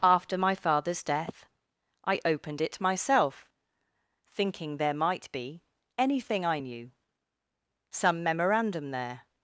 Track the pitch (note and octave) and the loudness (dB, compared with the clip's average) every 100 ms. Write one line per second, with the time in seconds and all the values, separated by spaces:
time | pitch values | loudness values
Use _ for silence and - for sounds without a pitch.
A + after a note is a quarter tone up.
0 | F#3 F3+ - F#3 F#3+ F#3+ E3+ D3+ D3+ F3 | 6 4 2 0 2 2 2 2 0 -4
1 | - D3 E3 - - _ _ _ _ _ | -2 -2 -4 -12 -20 _ _ _ _ _
2 | - F#3+ E3 D#3 D#3 D3 D#3 - F#3 F#3 | -2 0 0 -2 -4 -4 -4 -2 -2 -2
3 | - C4+ C#3+ - - _ _ _ _ _ | 2 4 4 -2 -20 _ _ _ _ _
4 | _ _ _ - G3 - D#3 D3 D3+ D3 | _ _ _ -2 -2 -2 -8 -2 0 2
5 | E3 F#3 - C3+ B2 E3 _ _ _ - | 0 -2 -6 -8 -8 -12 _ _ _ 0
6 | C4+ C#4 - G#3 E3+ D#3 C3 A#2+ A#2+ _ | 0 0 -2 -2 0 -2 -4 -10 -14 _
7 | _ _ _ _ _ _ _ _ _ - | _ _ _ _ _ _ _ _ _ 0
8 | F#3+ E3+ E3+ E3 F3+ G#3+ A3 F3 C#3+ C3 | 0 2 0 2 2 2 0 -4 -6 -6
9 | B2 B2 _ _ | -6 -10 _ _